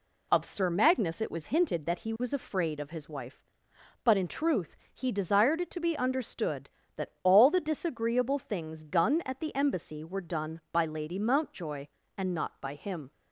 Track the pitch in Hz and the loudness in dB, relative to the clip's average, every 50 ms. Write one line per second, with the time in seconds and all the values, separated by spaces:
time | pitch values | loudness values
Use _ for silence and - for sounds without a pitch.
0 | _ _ _ _ _ _ 180 160 - - - - 190 180 170 180 220 302 277 262 | _ _ _ _ _ _ 2 2 2 0 -2 0 0 0 2 4 4 4 4 4
1 | 202 165 170 - 220 - - 165 - - 233 330 359 - 185 160 147 165 143 - | 2 0 0 -2 -4 -2 -2 -6 -4 0 2 2 2 2 0 -2 0 -2 -4 -2
2 | - 220 226 - 247 226 277 262 - - - 190 170 160 151 143 147 143 165 160 | -4 -6 -4 -2 -2 -2 -2 -4 -4 -4 -2 0 0 0 -2 -4 -6 -6 -6 -8
3 | 147 - 156 139 123 131 - _ _ _ _ _ _ _ _ - - - _ _ | -8 -6 -8 -8 -8 -8 -12 _ _ _ _ _ _ _ _ -20 -20 -20 _ _
4 | _ 240 208 196 185 - - - 311 330 320 208 165 - - - _ _ _ - | _ 2 4 4 2 -2 -4 -2 0 2 2 2 0 -4 -14 -20 _ _ _ -4
5 | - 254 202 202 185 - 208 202 220 269 320 320 359 349 - 339 294 339 330 - | -4 -2 -2 -2 0 2 2 4 4 2 2 -2 -4 -6 -6 -4 -2 -2 -2 0
6 | 247 262 247 262 233 - - - 226 175 147 135 135 - _ _ _ _ _ - | -2 -2 -2 -4 -4 -6 -4 -4 -2 -2 -2 -4 -8 -16 _ _ _ _ _ -8
7 | 127 - _ _ _ 185 185 202 240 294 294 370 294 311 311 - - 339 247 - | -8 -8 _ _ _ 6 8 8 8 8 6 2 0 0 -2 0 -2 -4 -2 -2
8 | 226 233 233 247 247 240 277 277 - _ 214 175 160 156 160 156 156 147 170 175 | -2 0 2 0 0 0 -2 -4 -2 _ -4 -4 -4 -6 -8 -10 -10 0 2 2
9 | 170 208 285 330 - - 262 _ 320 302 - - 285 285 208 165 - - 156 151 | 4 4 2 0 0 -4 -6 _ -6 -4 -2 0 0 0 0 -2 -4 -6 -8 -8
10 | 156 165 185 196 180 156 175 156 156 156 160 165 _ _ - 170 165 160 151 156 | -8 -6 -6 -6 -4 -2 -2 -2 -2 -2 -6 -8 _ _ 0 0 0 0 -2 -6
11 | 151 156 175 196 208 226 262 302 311 - _ - 175 151 147 143 143 - _ _ | -4 -4 -4 -2 0 0 0 0 0 -4 _ -8 -6 -6 -6 -6 -8 -12 _ _
12 | _ _ _ - 190 185 180 165 143 - _ _ - 139 147 143 - 196 185 160 | _ _ _ -4 -2 -2 0 -2 -2 -4 _ _ -8 -8 -8 -6 -6 -6 -6 -6
13 | 143 - _ _ _ _ | -8 -12 _ _ _ _